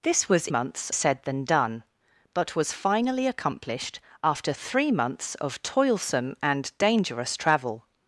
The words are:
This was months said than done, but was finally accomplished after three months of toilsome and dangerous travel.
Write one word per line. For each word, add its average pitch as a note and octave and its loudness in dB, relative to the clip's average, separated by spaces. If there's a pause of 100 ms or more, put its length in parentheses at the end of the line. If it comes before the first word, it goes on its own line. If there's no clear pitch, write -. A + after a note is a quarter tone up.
This - 2
was F3 4
months B2+ -4
said - 2
than C3+ -4
done, A#2 2 (500)
but F3 -2
was D#3 -2
finally B3 0
accomplished - -4 (200)
after D3+ 0
three C#4 0
months C3+ -2
of - -6
toilsome F#3 0
and C#3 -2
dangerous F#3+ 2
travel. B2+ 0 (200)